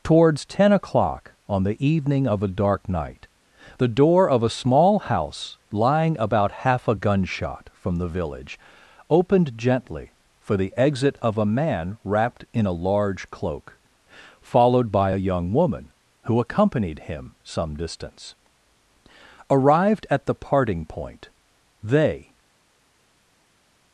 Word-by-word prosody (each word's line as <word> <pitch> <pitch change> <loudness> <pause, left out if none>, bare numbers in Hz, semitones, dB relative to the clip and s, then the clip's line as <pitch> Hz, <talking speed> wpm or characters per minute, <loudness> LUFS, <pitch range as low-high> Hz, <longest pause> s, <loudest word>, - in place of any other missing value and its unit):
Towards 160 -3 +5
ten 200 +1 +3
o'clock 200 -3 0
on 100 -2 -1
the 105 +7 -3
evening 140 -2 +1
of 105 -4 -1
a 105 - 0
dark 100 0 -1
night, 75 -8 -7 0.5
the 125 -1 +2
door 165 - +5
of 125 -4 +2
a 115 - +2
small 150 - +4
house - - -5 0.2
lying 155 +9 +2
about 100 -8 -1
half 125 -1 +1
a 120 - +2
gunshot 100 -2 -3
from 90 - -6
the 90 0 -4
village 85 -3 -8 0.5
opened 175 - +3
gently 125 +1 -3 0.3
for 105 - -2
the 95 0 -3
exit 140 +2 +1
of 115 -2 -1
a 105 - +1
man 105 - -2
wrapped 110 +5 -1
in 110 -4 0
a 90 - -1
large 95 +2 -2
cloak, - - -9 0.6
followed 125 -2 +3
by 100 -1 +2
a 95 - -1
young 95 0 -3
woman, 175 +5 0 0.3
who 115 +2 +1
accompanied 115 - 0
him - - -13
some 75 -3 -6
distance. 80 +1 -11 1.2
Arrived 150 +10 +4
at 140 - 0
the - - -1
parting 105 - -1
point, - - -14 0.5
they 145 +8 0
115 Hz, 135 wpm, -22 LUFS, 95-145 Hz, 1.2 s, Towards